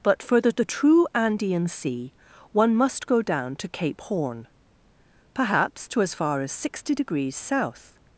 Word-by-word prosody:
But 200 - +3
for 240 -1 +4
the 240 -1 +4
the 235 0 0
true 315 +7 +5
Andean 210 -6 +1
sea 130 -6 -6 0.4
one 225 +2 +5
must 260 +3 +1
go 240 -3 +3
down 140 - -3
to 195 - -8
Cape 160 -4 -4
Horn, 130 - -4 0.9
perhaps - - 0
to 230 - 0
as 190 -4 0
far 150 -4 -1
as 135 +1 -5
sixty 300 -1 -3
degrees 145 - -3
south. 275 - -4
200 Hz, 160 wpm, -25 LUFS, 145-240 Hz, 0.9 s, true